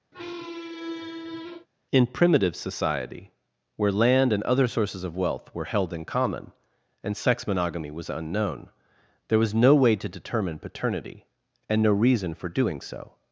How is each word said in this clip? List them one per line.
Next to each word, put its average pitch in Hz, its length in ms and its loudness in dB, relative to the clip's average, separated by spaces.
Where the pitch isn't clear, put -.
In 127 140 4
primitive 123 500 2
society, 73 760 -6
where 104 160 2
land 127 400 4
and 101 120 0
other 127 240 2
sources 101 360 -2
of 85 120 -6
wealth 82 400 -2
were 82 80 -4
held 95 280 0
in 82 140 -6
common, 104 480 -4
and 107 140 -4
sex - 320 0
monogamy 87 420 -2
was 80 200 -8
unknown, 80 580 -4
there 110 100 4
was 110 160 2
no 123 200 8
way 123 220 6
to 101 140 -6
determine 92 480 -4
paternity, 85 680 -6
and 110 120 4
no 107 120 6
reason 101 400 2
for 85 160 -6
doing 90 320 0
so. - 320 -12